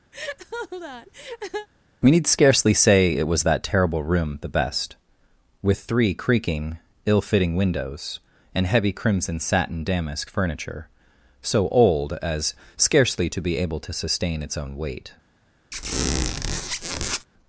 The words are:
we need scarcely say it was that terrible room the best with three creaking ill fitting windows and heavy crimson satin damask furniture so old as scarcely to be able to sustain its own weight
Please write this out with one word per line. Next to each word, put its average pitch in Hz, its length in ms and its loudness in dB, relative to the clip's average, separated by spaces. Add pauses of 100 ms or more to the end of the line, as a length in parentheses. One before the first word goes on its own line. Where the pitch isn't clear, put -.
(2000)
we 127 80 8
need 165 160 4
scarcely 135 460 4
say 92 420 6
it 76 120 0
was 80 160 0
that 78 200 2
terrible 85 400 0
room 76 380 0
the 78 80 -8
best - 480 -4 (640)
with 98 180 2
three 113 340 2
creaking 80 640 0 (260)
ill 104 160 4
fitting 90 340 2
windows 73 640 -2 (340)
and 92 140 0
heavy 101 240 2
crimson 90 480 -2
satin 85 460 0
damask 82 440 -2
furniture 80 600 -4 (540)
so 98 260 0
old 80 540 4
as 78 320 -4 (240)
scarcely 117 500 2
to - 140 -4
be 85 160 -2
able 78 220 -2
to - 120 -12
sustain 82 480 -4
its 71 160 -6
own 69 200 -8
weight 73 360 -8 (2250)